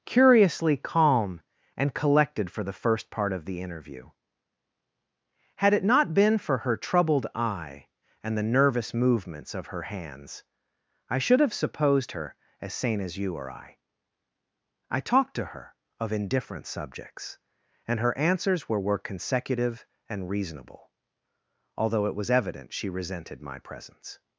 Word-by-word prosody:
"Curiously 210 - +6
calm 125 - +2 0.4
and 140 +1 0
collected 145 - +2
for 105 - -5
the 100 0 -6
first 110 +4 -1
part 105 -2 -2
of 90 -4 -5
the 90 -2 -6
interview. 75 -8 -11 1.5
Had 200 +1 +5
it 205 - +3
not 240 - +4
been 210 +3 +5
for 140 - -1
her 115 0 0
troubled 155 -5 +2
eye, 85 - -4 0.4
and 110 0 -3
the 105 - -1
nervous 125 +1 +2
movements 115 -10 -1
of - - -7
her - - -7
hands, 80 -8 -10 0.7
I 130 - 0
should 250 - +5
have 290 -7 +3
supposed 140 -3 +1
her 80 -5 -8 0.2
as - - -8
sane 110 -5 -1
as 90 -2 -7
you 95 -3 -3
or 65 -4 -8
I. - - -16 1.1
I 130 - -1
talked 260 - +2
to 115 - -3
her 75 - -15 0.2
of 115 -2 -4
indifferent 110 +4 -3
subjects, - - -10 0.5
and 115 -1 -1
her 120 +1 +1
answers 180 +2 +1
were 110 -2 0
were 100 +1 0
consecutive 120 +4 -3 0.2
and 95 -5 -6
reasonable, 85 -10 -7 0.9
although 110 -1 +1
it - - -3
was 105 +3 -5
evident 120 - 0
she 100 - -4
resented 90 -2 -7
my - - -10
presence. - - -14
115 Hz, 150 wpm, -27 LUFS, 95-140 Hz, 1.5 s, Curiously